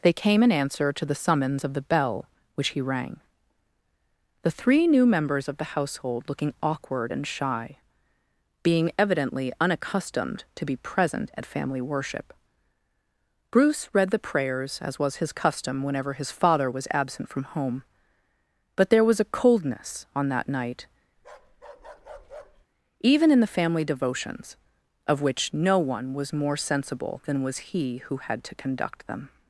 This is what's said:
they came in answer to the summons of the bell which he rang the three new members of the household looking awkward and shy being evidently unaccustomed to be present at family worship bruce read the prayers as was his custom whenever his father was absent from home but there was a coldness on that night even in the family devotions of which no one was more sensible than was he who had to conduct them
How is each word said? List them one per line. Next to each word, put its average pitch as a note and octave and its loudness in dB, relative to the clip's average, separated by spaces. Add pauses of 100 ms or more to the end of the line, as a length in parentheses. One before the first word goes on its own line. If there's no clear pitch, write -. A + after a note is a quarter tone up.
they F3 4
came G#3 4
in A#3+ 6
answer C#3+ 0
to D3 -4
the C#3+ -2
summons C#3 0
of C#3 -4
the C3+ -4
bell C3+ 0 (300)
which - -2
he C#3+ -4
rang C3 -4 (1200)
the E3 2
three D4+ 4
new C4 6
members D3+ 2
of D3 -6
the - -8
household B2+ -4
looking C#3+ -4
awkward C3+ -2
and C#3+ -4
shy A#2+ -4 (880)
being E3 2
evidently C#3+ 0
unaccustomed E3 -2 (100)
to - -6
be C3+ -2
present - -2
at - -10
family C3+ -6
worship - -6 (1160)
bruce D4 4
read F#3+ 2
the A3 0
prayers C3+ -4
as - -6
was C#3+ 0
his D#3+ -4
custom C3+ -2
whenever C#3 -2
his C3+ -6
father D3 4
was C3 -6
absent - -4
from - -6
home C3+ -4 (920)
but F#3+ 4
there A3+ 8
was A3+ 4
a G#3 2
coldness - 2
on C#3 0
that B2+ -2
night B2 -4 (2250)
even D4 6
in B3+ 8
the A3 4
family E3 0
devotions - -4 (500)
of C#3+ 2
which - -2
no F#3 4
one C3 -4
was C#3+ -6
more C#3+ 0
sensible - -4
than C#3 -2
was C3 -6
he B2+ -2
who C3+ -4
had - -6
to - -16
conduct - -6
them C3+ -10 (200)